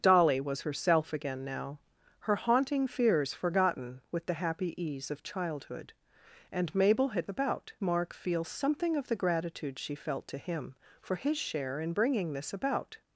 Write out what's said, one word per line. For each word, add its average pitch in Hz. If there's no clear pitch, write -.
Dolly 170
was 139
herself 160
again 135
now, 135
her 208
haunting 262
fears 185
forgotten 170
with 170
the 170
happy 170
ease 147
of 143
childhood, 151
and 180
Mabel 208
had 202
about 202
Mark 175
feel 170
something 311
of 277
the 226
gratitude 165
she -
felt 139
to 139
him 135
for -
his 285
share 139
in 165
bringing 202
this 139
about. 214